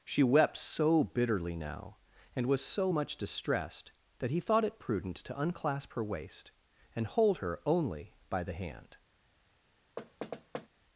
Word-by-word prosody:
She 145 - +3
wept 145 +4 +6
so 155 0 +4
bitterly 105 -11 0
now, 75 -3 -9 0.4
and 125 - 0
was 135 +1 +2
so 190 -2 +1
much 150 -5 0
distressed, - - -2 0.3
that 125 - -2
he 170 - +2
thought 220 +5 +4
it 220 +1 -4
prudent 95 -5 -3
to - - -9
unclasp 145 -3 -2
her 115 - -2
waist, 105 -3 -8 0.4
and 115 -1 -2
hold 210 - +4
her 85 -3 -4
only 150 - 0
by - - -1
the - - -6
hand. - - -10
140 Hz, 140 wpm, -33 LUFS, 110-165 Hz, 0.4 s, wept